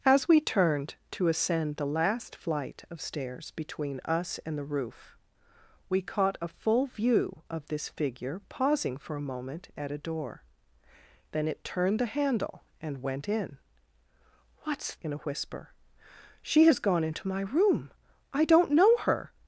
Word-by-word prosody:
As 265 0 +7
we 320 -3 +8
turned 160 - +1 0.2
to 180 - 0
ascend 160 -2 +1
the 145 - -3
last 165 +11 0
flight 150 -5 -4
of 170 - -11
stairs 130 -3 -6
between 150 -4 -5
us 165 +2 -1
and 155 -2 -3
the 145 - -4
roof, 140 -4 -6 0.7
we 190 +1 +2
caught 195 +1 0
a 170 - -2
full 225 +9 +1
view 230 -8 +1
of 160 -2 -6
this 150 0 -4
figure 140 +4 -4
pausing 270 - +1
for 150 +2 -8
a 145 - -5
moment, 135 +5 -7
at 145 -1 -5
a 145 - -5
door. 155 -6 -6 0.9
Then 155 0 0
it 155 - -4
turned 185 +4 0
the 245 - +1
handle, 270 -2 -1 0.2
and 140 -5 -6
went 135 +5 -4
in. 200 -10 -2 1.0
'What's 300 -2 -4
in 155 -3 -5
a 145 - -6
whisper. 145 -1 -6 0.7
'She 315 +1 +7
has 320 -6 +7
gone 175 -5 +2
into 160 +4 -4
my 190 +1 -2
room. 335 - +2 0.4
I 300 +3 +3
don't 330 -1 +7
know 390 +10 +8
her! - - -1
165 Hz, 160 wpm, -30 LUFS, 145-225 Hz, 1.0 s, we